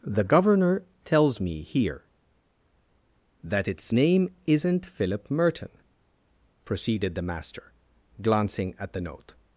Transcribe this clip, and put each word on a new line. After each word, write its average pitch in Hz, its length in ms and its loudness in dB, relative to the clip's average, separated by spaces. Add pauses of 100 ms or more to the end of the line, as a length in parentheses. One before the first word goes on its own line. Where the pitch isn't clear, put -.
The 104 200 0
governor 185 600 4 (220)
tells 151 340 2
me 85 220 -4
here 90 440 -2 (1400)
that 95 240 -2
its - 240 -4
name 175 400 4 (160)
isn't 175 400 2
Philip 98 440 -4
Merton," 165 400 -2 (920)
proceeded 98 520 -2
the 92 60 -4
master, 87 520 -8 (480)
glancing 104 560 0
at 101 160 -10
the 92 60 -6
note. 82 340 -12 (220)